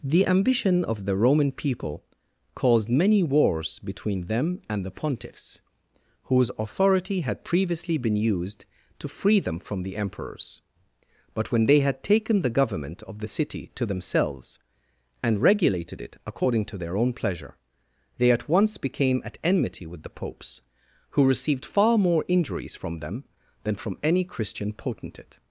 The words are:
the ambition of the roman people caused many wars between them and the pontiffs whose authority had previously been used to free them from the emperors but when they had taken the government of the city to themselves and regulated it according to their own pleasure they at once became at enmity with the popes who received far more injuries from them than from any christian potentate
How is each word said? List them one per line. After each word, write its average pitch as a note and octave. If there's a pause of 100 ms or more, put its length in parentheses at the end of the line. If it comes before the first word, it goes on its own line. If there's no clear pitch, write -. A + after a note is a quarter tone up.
the D#3
ambition F#3+
of G#2
the G2
roman C#3
people A#2 (520)
caused A#2
many F#3+
wars C3
between G2
them C3
and G#2
the F#2+
pontiffs - (640)
whose B2+
authority F#3+
had C3+
previously F3
been A2+
used G#2 (320)
to -
free G#3
them F2+
from F#2+
the F2+
emperors E2+ (720)
but A2
when A2+
they C#3+
had C3+
taken G#3+
the C3+
government A2
of G#2
the G#2+
city -
to B2
themselves F#2 (640)
and A2+
regulated C3
it -
according A#2
to F#2+
their E2+
own B2
pleasure F2 (640)
they B2
at -
once G3+
became C3
at -
enmity D#3
with E2
the -
popes - (480)
who C#3
received C3
far A3
more F3
injuries A#2+
from E2+
them F2+ (420)
than G#2+
from -
any F3
christian G#2
potentate - (100)